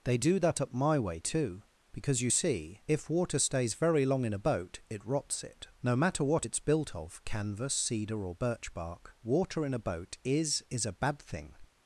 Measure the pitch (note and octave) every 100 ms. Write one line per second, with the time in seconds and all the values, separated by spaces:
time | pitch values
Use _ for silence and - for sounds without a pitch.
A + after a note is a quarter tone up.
0 | - B2 C#3+ F#3+ E3 - C#3 A#2+ D3 D3+
1 | G2 E2 - D#3+ B2+ F#2 - _ _ -
2 | C#3 B2+ B2 - F3+ G#2 D#2 G2 - D3+
3 | - E3 F3+ C#3+ - C3+ B2 - E3 D#3
4 | C3+ C3+ A#2+ G2+ D3+ G#2+ F2+ - - G#2+
5 | G2 C#3 - - - - - - B2 B2
6 | F3+ - C#3+ D#3 A2 - - D#3 C#3+ F#2
7 | D#2 - - A2 G#2 G2+ C3+ - - A2
8 | G#2 A2 F#2+ E2+ B2 A2+ - - E2+ F2
9 | - - A2 D3 F#3 - D3 B2 G#2 E2+
10 | F#2 - B2+ C#3+ D#3 - - B2+ G#2+ F2+
11 | C3 D3 - D#2+ C#2+ - - _